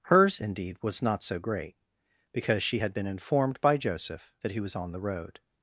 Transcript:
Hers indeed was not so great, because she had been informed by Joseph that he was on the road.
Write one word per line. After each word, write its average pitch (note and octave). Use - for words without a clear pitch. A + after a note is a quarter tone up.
Hers F#3+
indeed F#2+
was G#2+
not G#2+
so F2+
great, F2+
because A2
she -
had G#2+
been G2+
informed C3
by D3
Joseph F2
that G#2
he A2
was G2
on F2+
the F2+
road. F#2+